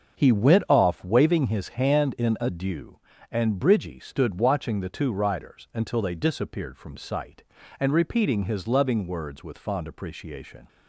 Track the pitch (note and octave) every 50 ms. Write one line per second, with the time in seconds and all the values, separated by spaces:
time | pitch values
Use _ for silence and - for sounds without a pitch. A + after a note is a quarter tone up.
0 | _ _ _ _ D3 C3+ A#2 G2+ G2+ C3+ E3 G3+ - - D3+ B2 G2 F2+ F2 -
1 | - F#2 G#2 B2 D3 D#3 F3 E3 C#3+ G2 A2 G2+ F#2 - - - C3 C3+ C#3+ D3+
2 | D3 C#3+ - - A#2 A#2 A2 - - - F2+ E2+ F#2 F#2+ F#2 D3 A#2+ G#2+ - _
3 | _ _ _ _ - _ - A#2 A#2 A2+ G#2 F#2 A2 D#3+ G#3 F#3+ A2+ E2+ C2 C2+
4 | - - - - C3 A#2 F2 F2+ A2+ B2 C#3+ C#3+ - - G#2+ G2+ F#2 F#2 - -
5 | D3 C3 G2+ F#2+ G#2 G2+ F#2+ D#2+ - - - - - _ - A#2 A2+ - - A#2
6 | G2+ F2+ F2 E2 - D#3+ - - G2+ - - G#2+ E2 C2+ B1+ _ - D#2 C#2 -
7 | - - A2 E2 C2 - _ - _ _ _ - - - - - C#3 C#3 C#3+ E3
8 | E3 _ - A#3 A3 D#3+ A#2+ G2+ G2 F#2 A2+ F#2+ F2 A2 A#2+ C#3 C#3 B2+ A#2+ A2
9 | F#2+ E2 F2+ E2+ D#2 D2 C#2+ - - D#2+ D2 - - A2 G2+ F#2 D#2+ D#2 D2 -
10 | G2+ E2+ D2+ - - D#2+ D2 C2+ C2 - - - - _ _ _ _